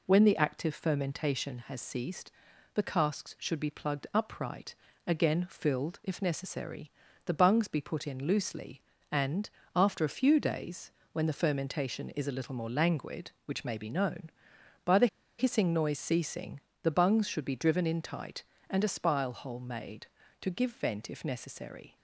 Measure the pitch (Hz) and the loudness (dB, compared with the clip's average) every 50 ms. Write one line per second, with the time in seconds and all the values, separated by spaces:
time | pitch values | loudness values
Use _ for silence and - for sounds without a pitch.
0 | _ - 190 202 214 214 190 - 156 - - - - 165 - - - 165 147 143 | _ 6 8 8 8 8 8 6 2 0 0 -4 -4 -4 -4 0 0 0 0 2
1 | 139 135 139 - - 147 135 - - 139 127 120 117 - 139 - - - - 127 | 0 -4 -4 -2 -2 0 0 0 -4 -6 -8 -8 -8 -8 -10 -8 -8 -6 -4 -4
2 | 120 156 185 - - - _ _ - - - - _ _ _ - 202 - - 185 | -4 -4 -6 -10 -14 -18 _ _ -20 -20 -20 -20 _ _ _ -2 -2 2 2 2
3 | 151 151 147 - - - - _ - - 170 143 151 147 _ - - 151 147 139 | 2 2 0 -6 -14 -16 -16 _ -4 -4 -2 0 -2 -4 _ -2 -2 -2 -2 -2
4 | - - - 214 214 - - - 131 123 127 - - - - _ _ _ _ _ | -6 0 0 0 0 0 -8 -8 -6 -6 -6 -10 -12 -14 -16 _ _ _ _ _
5 | _ - 170 151 175 151 156 170 180 - - - - 151 135 127 135 165 - - | _ -2 2 2 4 2 2 0 -2 -4 -8 -2 0 0 2 2 -2 -4 -6 -6
6 | - 196 180 - 190 180 156 - - - - - 120 107 98 - 156 - _ _ | -6 -6 -4 -2 -2 -2 -2 -2 -8 -10 -8 -8 -8 -8 -8 -10 -12 -14 _ _
7 | _ _ _ _ _ - 160 - 185 185 214 233 214 - - 151 - - 165 139 | _ _ _ _ _ -6 4 6 6 6 6 4 2 0 -2 -4 -2 -2 -4 -4
8 | - 147 131 131 135 156 202 214 - - - 151 - - - - _ _ _ _ | -4 -6 -6 -4 0 2 2 2 0 -2 -8 -8 -10 -10 -14 -16 _ _ _ _
9 | _ _ - 147 139 135 151 196 208 - _ - _ _ _ 175 190 202 - - | _ _ -2 0 0 0 -2 -4 -4 -6 _ -20 _ _ _ 4 4 4 4 0
10 | 160 147 - - - 277 311 285 - 123 - 87 - - 180 - - - _ _ | -2 -2 0 2 4 4 4 4 4 0 -2 -2 -6 -8 -10 -12 -14 -20 _ _
11 | _ _ _ 165 156 160 147 - - 151 143 139 139 135 - 160 139 131 - - | _ _ _ 0 0 0 0 2 2 2 2 0 -2 -4 -2 -4 -4 -4 -4 -6
12 | 131 127 - - 131 143 139 135 123 - 135 120 113 113 120 143 160 175 170 143 | -8 -6 -4 -4 -4 -2 -4 -4 -6 -6 -6 -6 -6 -4 0 2 2 2 2 0
13 | - - 71 - 180 - _ _ _ - 135 - - 123 113 110 110 107 123 170 | -4 -6 -10 -10 -10 -12 _ _ _ -8 -8 -4 -4 -4 -4 -4 -6 -4 -2 0
14 | 202 160 - - - - _ _ _ - - - - - _ _ _ - 180 202 | 0 0 -2 -6 -12 -14 _ _ _ -20 -20 -20 -20 -20 _ _ _ 4 6 6
15 | 240 214 _ _ _ _ _ - - 247 - - 190 170 165 165 156 151 147 - | 6 4 _ _ _ _ _ 0 0 2 2 2 2 4 2 2 2 0 -2 -4
16 | - - 165 175 160 - - - - 127 139 139 _ _ _ _ - 160 143 175 | -2 0 0 0 0 -2 -6 -8 -10 -10 -12 -14 _ _ _ _ -2 2 4 6
17 | 175 190 214 226 202 - - 151 131 143 131 120 - 160 151 180 175 165 160 165 | 4 6 4 2 2 0 -2 -4 -2 -2 -4 2 2 4 4 4 2 0 0 -2
18 | - - - 123 110 95 - - - _ _ _ _ _ - 190 202 202 - - | -4 -6 -8 -8 -8 -10 -12 -14 -16 _ _ _ _ _ 0 0 0 0 -2 0
19 | - 175 151 139 135 127 120 - - 139 120 123 123 123 123 113 - - 107 - | 2 2 2 2 0 -2 -4 -8 -8 -8 -8 -8 -6 -6 -6 -6 -6 -8 -12 -14
20 | - _ _ _ - - _ _ - 196 175 - 247 247 226 - - 127 104 104 | -14 _ _ _ -20 -20 _ _ -6 -4 -2 0 -2 -2 -2 -4 -4 -2 -2 -4
21 | - - 147 - - 151 127 - - 135 - - 127 - - - - - _ _ | -6 -8 -10 -6 -4 -4 -4 -4 -8 -14 -12 -12 -12 -12 -12 -14 -16 -18 _ _